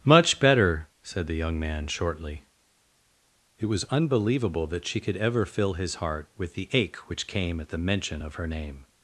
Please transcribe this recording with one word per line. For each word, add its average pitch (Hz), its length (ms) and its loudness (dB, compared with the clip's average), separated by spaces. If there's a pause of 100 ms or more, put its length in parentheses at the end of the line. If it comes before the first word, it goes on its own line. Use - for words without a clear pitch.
"Much 165 360 8
better," 95 500 4 (140)
said 87 240 -6
the 82 80 -4
young 80 240 -2
man 78 260 -4
shortly. 76 580 -6 (1160)
It 110 80 -2
was 107 180 0
unbelievable 120 800 0
that 85 220 -8
she - 120 -4
could 101 160 -4
ever 110 300 0
fill 98 280 -2
his 87 220 -6
heart 78 320 -6 (100)
with 90 180 -8
the 95 180 -8
ache 110 240 0 (100)
which - 200 -8
came 85 320 -2
at 78 100 -10
the 82 80 -6
mention 85 460 -2
of 78 140 -10
her 85 120 -6
name. 73 380 -8 (180)